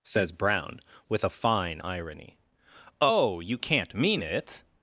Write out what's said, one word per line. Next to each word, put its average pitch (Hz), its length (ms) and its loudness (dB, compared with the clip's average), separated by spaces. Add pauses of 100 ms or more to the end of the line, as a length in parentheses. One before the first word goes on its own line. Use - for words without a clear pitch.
says 95 280 0
Brown, 95 480 -2 (300)
with 110 140 0
a 95 60 0
fine 92 520 0
irony; 85 580 -8 (600)
"oh, 135 400 4
you 110 180 -4
can't - 360 0
mean 175 280 2
it!" - 400 -6 (200)